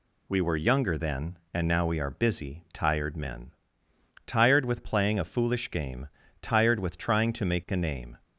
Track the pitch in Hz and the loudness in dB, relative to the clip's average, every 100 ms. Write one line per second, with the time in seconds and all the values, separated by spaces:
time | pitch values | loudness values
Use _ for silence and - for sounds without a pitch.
0 | _ _ _ 98 85 80 85 135 110 78 | _ _ _ 0 2 2 2 2 2 0
1 | 78 67 80 85 _ 87 82 85 85 80 | 0 -2 -4 -8 _ -2 2 2 2 0
2 | 71 69 117 - 71 80 - - 78 78 | -2 0 -2 0 -8 -12 -16 -2 0 0
3 | 76 78 69 58 60 _ _ _ _ _ | -2 -4 -8 -8 -14 _ _ _ _ _
4 | _ - - 117 120 143 127 120 - 107 | _ -20 -4 2 4 4 2 -4 0 2
5 | 101 107 87 - 120 120 - 85 69 64 | 2 0 0 0 0 0 -2 -4 -4 -6
6 | 67 _ - _ - 110 113 113 92 - | -12 _ -20 _ 0 4 4 2 -2 -4
7 | - 107 113 113 92 87 - 92 82 67 | 0 2 2 0 0 0 0 -2 -2 -4
8 | 60 58 _ | -8 -16 _